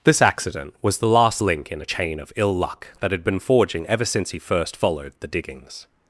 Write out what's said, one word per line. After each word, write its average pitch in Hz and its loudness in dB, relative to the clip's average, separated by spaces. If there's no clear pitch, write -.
This 156 6
accident 87 0
was 101 0
the 113 0
last 113 4
link 82 0
in 76 -10
a 73 -12
chain 80 -6
of - -16
ill 101 0
luck - -4
that 95 -2
had 87 -4
been 98 0
forging 98 2
ever 113 0
since 104 -2
he 85 -10
first 85 -2
followed 73 -2
the - -10
diggings. 67 -10